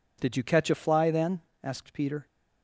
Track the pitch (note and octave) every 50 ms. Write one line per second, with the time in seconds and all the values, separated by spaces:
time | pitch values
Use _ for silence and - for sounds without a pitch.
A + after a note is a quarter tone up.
0 | _ _ _ _ - C3 - C3 A#2+ - E3+ D#3+ D3+ - D#3 - - D#3+ D#3 D#3
1 | D#3+ E3 D#3 D#3+ D#3+ E3+ F#3+ E3+ _ _ _ _ - C3+ B2+ - - - _ -
2 | D3 C#3 D3 D3 - _ _ _ _ _ _ _